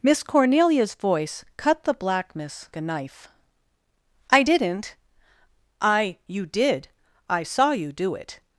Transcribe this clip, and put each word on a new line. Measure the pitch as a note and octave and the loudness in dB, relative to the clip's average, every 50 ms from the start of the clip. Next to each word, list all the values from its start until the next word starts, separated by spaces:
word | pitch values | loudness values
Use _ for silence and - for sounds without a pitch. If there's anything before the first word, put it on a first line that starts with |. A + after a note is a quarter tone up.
| - | 4
Miss | C4+ D4+ - - | 2 2 2 0
Cornelia's | - - D4 C4 B3+ C4+ D#4 E4+ E4+ D#4 C4+ A3 G3+ - | 0 2 2 4 4 4 4 4 4 4 2 2 -2 -4
voice | _ - G3 F3+ D#3 D#3 D3+ - - - - _ | _ 0 0 0 0 -2 -6 -10 -16 -18 -20 _
cut | - - D4 D#4+ - _ | -2 0 0 0 0 _
the | - C#4 | -4 -4
blackness | _ F#3 F#3+ F#3 F#3 F#3 _ _ D#3 D3+ D3 - - - _ - | _ -4 -4 -4 -4 -6 _ _ -12 -12 -12 -14 -18 -20 _ -10
a | E3 | -8
knife. | D#3 D#3+ E3 D3+ C3+ C3+ - - - - _ _ _ _ _ _ _ _ _ _ _ _ _ _ _ _ _ _ _ - | -6 -6 -6 -6 -8 -10 -14 -20 -20 -20 _ _ _ _ _ _ _ _ _ _ _ _ _ _ _ _ _ _ _ 4
"I | - C#4 | 4 4
didn't | C4+ C#4+ E4 F4 A#3 F3 F3 G3 A3 - - _ _ _ _ _ _ _ _ _ _ _ _ _ _ _ _ _ | 6 4 2 2 2 -2 -2 -6 -8 -12 -18 _ _ _ _ _ _ _ _ _ _ _ _ _ _ _ _ _
I" | - G#3+ G#3 G#3 A3 F#3+ E3+ _ _ | 2 2 2 2 2 -2 -6 _ _
"You | - F3+ G3+ F#3+ | -10 -8 -8 -8
did | D#3 - G3+ B3+ C#4+ A3+ C3+ - _ _ _ _ _ _ _ _ | -4 -2 0 2 2 0 -2 -6 _ _ _ _ _ _ _ _
I | - F#3 E3+ E3 | -4 -4 -4 -4
saw | - - - C4 D4 | -4 2 2 2 2
you | D4 A3+ D#3 D3 | 2 -2 -4 -8
do | D3 - F3+ F#3+ D3+ | -6 -4 -4 -4 -4
it." | - - - - - _ _ _ | -6 -10 -16 -18 -20 _ _ _